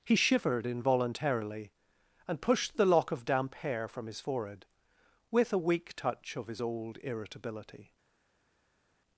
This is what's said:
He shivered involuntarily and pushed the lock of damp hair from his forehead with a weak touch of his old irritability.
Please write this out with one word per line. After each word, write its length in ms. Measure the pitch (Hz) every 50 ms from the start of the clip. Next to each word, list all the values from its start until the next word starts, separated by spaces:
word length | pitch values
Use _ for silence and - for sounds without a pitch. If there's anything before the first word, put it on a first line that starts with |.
| _
He 120 | -
shivered 520 | 226 185 - - 262 247 - 156 123 120 104
involuntarily 1080 | 120 123 120 120 135 131 123 123 120 117 - 151 147 127 113 107 104 104 107 107 98 _ _ _ _ _ _ _ _ _ _ _
and 140 | - 170 139
pushed 360 | - 226 254 - - - -
the 80 | - 202
lock 260 | 190 180 165 - -
of 140 | 160 131 117
damp 300 | 151 139 131 131 131 -
hair 340 | - - 151 123 113 113 107
from 180 | - 127 110
his 140 | 113 104 -
forehead 480 | - 151 135 123 107 101 101 95 - _ _ _ _ _ _ _ _ _ _ _ _ _
with 220 | - 233 233 -
a 60 | 220 190
weak 360 | 156 170 170 170 - - -
touch 400 | - - 131 117 - - - -
of 120 | 139 107 104
his 140 | 113 101
old 380 | 120 117 117 113 113 113 110 - -
irritability. 880 | 131 120 113 107 - - 113 - 117 110 107 101 - - 104 98 _ _ _ _ _ _ _ _ _ _ _ _ _ _ _ _ _ _ _ _ _ _ _ _ _ _